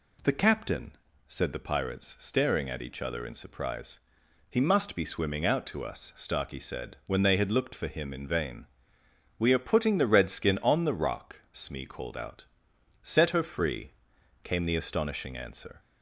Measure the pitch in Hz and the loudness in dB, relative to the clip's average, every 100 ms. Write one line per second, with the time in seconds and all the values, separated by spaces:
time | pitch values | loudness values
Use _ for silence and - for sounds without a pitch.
0 | _ - - 139 208 214 - 73 60 - | _ -2 -2 4 4 4 0 -2 -2 -16
1 | _ _ _ - 82 67 - 73 64 60 | _ _ _ 0 0 0 -2 -2 -2 -6
2 | - - - 131 143 87 67 62 62 - | -12 -10 -2 0 2 0 0 -6 -8 -6
3 | 64 60 58 60 - - 65 57 58 - | -6 -6 -8 -10 -14 -6 -4 -4 -10 -16
4 | _ _ _ _ _ 123 147 196 - - | _ _ _ _ _ 0 2 2 0 -4
5 | 78 - 78 76 87 127 - 73 57 - | -4 -2 -2 0 0 0 -2 -6 -6 -8
6 | - - - 76 69 67 - 62 58 - | -12 -10 -4 -4 -4 -8 -6 -8 -8 -14
7 | - 95 98 95 98 113 127 - 76 80 | 0 4 6 4 4 2 0 -8 -6 -4
8 | 71 67 69 82 69 57 - _ _ _ | -6 -6 -2 -2 -2 -8 -18 _ _ _
9 | _ _ _ _ 120 127 - 220 220 196 | _ _ _ _ 4 4 4 4 4 2
10 | 120 104 92 - 101 95 120 156 165 92 | 6 6 6 2 2 4 4 4 2 2
11 | 73 58 - - _ - - 69 65 - | 0 0 -10 -20 _ -10 -8 -8 -10 -8
12 | 62 58 57 - - _ _ _ _ _ | -8 -6 -10 -12 -20 _ _ _ _ _
13 | - - 165 170 156 - 80 55 53 _ | 2 4 6 2 -2 -2 -2 -2 -10 _
14 | _ _ _ _ - 90 85 82 - - | _ _ _ _ -4 -2 0 0 0 -2
15 | 76 69 67 64 60 - - - _ _ | -2 -6 -8 -10 -12 -12 -14 -16 _ _